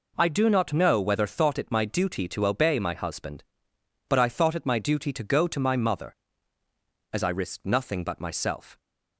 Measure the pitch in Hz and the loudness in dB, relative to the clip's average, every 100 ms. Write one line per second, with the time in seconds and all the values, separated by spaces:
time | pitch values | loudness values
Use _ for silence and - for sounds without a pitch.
0 | _ - 170 151 220 202 180 147 180 113 | _ -2 0 4 4 4 2 2 4 4
1 | 95 101 104 - 156 139 - 110 107 - | 2 0 0 2 0 0 -2 -2 0 0
2 | 190 - 87 - 101 104 160 139 92 87 | 0 -2 -4 0 0 2 2 2 -2 -2
3 | 85 - 73 73 _ _ _ _ _ _ | -6 -6 -10 -10 _ _ _ _ _ _
4 | _ 131 120 - 160 160 139 117 104 147 | _ 2 2 2 0 0 -2 -2 0 -2
5 | 147 131 104 143 175 143 131 131 113 98 | -4 -6 0 0 2 0 0 0 0 -2
6 | - _ _ _ _ _ _ _ _ _ | -8 _ _ _ _ _ _ _ _ _
7 | _ 107 95 90 90 - 95 123 - 92 | _ -2 -2 -2 -6 -6 -2 -2 -2 -6
8 | 87 82 85 - 107 80 - - _ _ | -4 -6 -8 -4 -4 -6 -12 -20 _ _
9 | _ | _